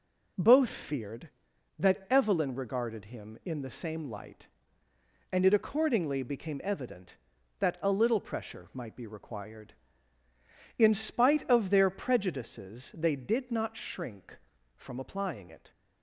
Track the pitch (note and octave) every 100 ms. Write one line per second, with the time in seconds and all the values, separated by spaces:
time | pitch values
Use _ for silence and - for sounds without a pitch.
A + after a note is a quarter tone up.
0 | _ _ _ - E3+ C4 B3+ - - C#3+
1 | G#2 A#2 D#3 _ _ _ _ - F#3+ F#3
2 | - C4+ G#3+ F3 C#3 B2+ B2 B2+ A#2+ A2
3 | G2 A#2+ G#2 A2 - D#3 C3 - D#3+ D#3+
4 | D3 G#2+ G#2+ - - _ _ _ _ _
5 | _ _ _ F#3 F#3 G3 - D4+ D#4+ B3+
6 | D#3 C#3 B2 C#3 D#3+ C#3+ G3 F3 A#2 F2+
7 | F#2 - _ _ _ _ F#3 - G3 G3
8 | A#3 A3 - A2+ - G2+ F2+ C3 A#2 -
9 | A2+ G#2 - G#2+ G2+ A2 G#2+ _ _ _
10 | _ _ _ _ _ - - - A3 G#3+
11 | - - B3+ D4+ - A#3+ G3 G3 F#3+ F#3+
12 | - B3 F#3 C3+ A2+ - F#2+ A#2 - E3
13 | D#3+ C#3+ B2 A#3+ C4 A3+ A3 - - -
14 | C#3+ G2+ - - _ _ _ _ - B2+
15 | C3 G3 G3 A2+ E2+ D#2+ - _ _ _